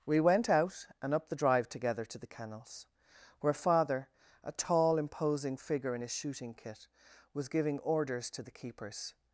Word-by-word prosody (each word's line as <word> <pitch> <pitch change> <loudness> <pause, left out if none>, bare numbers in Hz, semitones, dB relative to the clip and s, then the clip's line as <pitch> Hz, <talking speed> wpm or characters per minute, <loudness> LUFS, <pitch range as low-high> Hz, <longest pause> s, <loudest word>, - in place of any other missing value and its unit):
We 155 +1 +4
went 190 +8 +5
out 165 +2 +3
and 135 +2 -3
up 155 0 0
the 165 - -4
drive 130 -5 +4
together 115 -2 -3
to 105 - -11
the 120 - -14
kennels, 110 -1 -13 0.5
where 150 0 +3
father, 145 -4 +2 0.3
a 145 - -8
tall, 160 +1 +4
imposing 150 -2 -2
figure 135 -3 -3
in 120 - -5
his 120 0 -5
shooting 130 -5 -6
kit, 110 -1 -15 0.5
was 145 -3 -5
giving 150 -3 0
orders 145 -7 -1
to - - -8
the 130 - -17
keepers. 115 -6 -10
145 Hz, 175 wpm, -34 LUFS, 125-155 Hz, 0.5 s, went